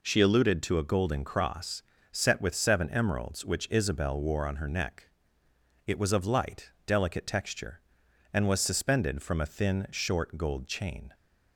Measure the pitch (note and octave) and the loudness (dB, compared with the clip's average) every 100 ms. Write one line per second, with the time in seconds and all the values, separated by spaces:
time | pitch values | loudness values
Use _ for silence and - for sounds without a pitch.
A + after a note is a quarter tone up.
0 | - G#2+ G2 A#2 A2+ E2+ - E2+ D2+ G2 | 2 6 6 6 4 2 2 0 2 0
1 | F#2 C#2+ C#2+ G2 E2 - - - _ _ | 2 -2 -2 -2 -2 -4 -10 -10 _ _
2 | _ - - - G2+ - - G2+ F2 A#2 | _ 0 2 2 0 0 2 2 2 0
3 | A2+ C2 A#1 - G2+ E2+ - A2+ G2 D2+ | 0 -2 -6 -10 -4 -4 0 0 0 -2
4 | C#2+ C#2+ D2+ D2+ C#2+ C#2+ D2+ F2 D2+ - | -2 -2 -2 -2 -2 -4 -4 -4 -4 -8
5 | - _ _ _ _ _ _ _ - D#2 | -20 _ _ _ _ _ _ _ -6 -2
6 | G2+ G#2 F#2+ B2 - - - _ - G#2 | 2 0 2 -2 -2 -12 -20 _ 0 2
7 | F2+ - - G2 - - A1 E2+ _ _ | 2 -2 -4 -4 -4 -10 -10 -12 _ _
8 | _ _ _ G2+ G2+ F#2+ - F#2+ - C3+ | _ _ _ 0 2 2 2 0 2 2
9 | D#2 C2+ - E2 D2 - G2+ F#2+ G2 - | 2 -2 -2 -2 -2 0 0 0 -2 -6
10 | - F2 - D#2+ D#2+ C2+ B1+ - F#2 - | 0 0 -2 -2 -2 -2 -6 -6 -6 -8
11 | - - _ _ _ | -14 -20 _ _ _